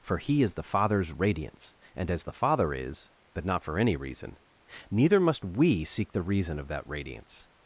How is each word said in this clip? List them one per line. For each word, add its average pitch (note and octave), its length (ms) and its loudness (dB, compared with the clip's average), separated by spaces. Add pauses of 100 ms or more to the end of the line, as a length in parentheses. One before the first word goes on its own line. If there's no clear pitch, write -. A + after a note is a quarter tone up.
For F#2 160 -2
He C#3+ 240 2
is G#2+ 140 2
the D#2 80 -6
Father's G2+ 500 2
Radiance; D#2 640 -2 (200)
and E2+ 140 -2
as F2 140 0
the - 100 -8
Father A#2+ 400 2
is, C2 380 -8 (220)
but D2+ 120 -6
not F2+ 180 0
for D#2 140 -4
any G#2 180 4
reason, C#2 440 -10 (500)
neither D#3+ 300 4
must E3 260 2
we G2 400 2
seek - 260 -2
the F#2+ 120 0
reason E2+ 360 0
of C#2+ 80 -10
that C#2 180 -6
Radiance. C2+ 640 -10 (180)